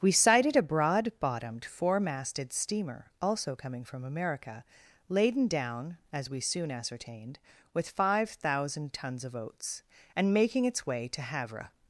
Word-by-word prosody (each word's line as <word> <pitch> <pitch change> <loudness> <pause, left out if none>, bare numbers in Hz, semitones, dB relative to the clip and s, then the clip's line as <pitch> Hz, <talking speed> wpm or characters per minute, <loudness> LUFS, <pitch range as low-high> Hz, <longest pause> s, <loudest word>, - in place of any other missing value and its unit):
We 190 +1 +7
sighted 240 - +8
a 270 - +8
broad 160 +9 +3
bottomed, 120 -4 -3
four 180 +3 +1
masted 135 -6 -3
steamer, 210 +6 -3
also 190 -7 0
coming 130 -2 -9
from 130 +1 -11
America, 140 -6 -5 0.5
laden 235 +7 +4
down, 145 - -3
as 140 -3 -5
we 135 - -5
soon 165 +5 -1
ascertained, 120 +1 -8 0.3
with 170 0 -1
five 205 +3 +2
thousand 145 -2 -2
tons 130 -2 -7
of 130 -1 -9
oats, 115 -2 -7 0.3
and 195 +3 +3
making 230 +4 +4
its 250 -7 -1
way 120 -3 -3
to 145 - -5
Havre. 125 -5 -6
145 Hz, 150 wpm, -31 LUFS, 125-195 Hz, 0.5 s, sighted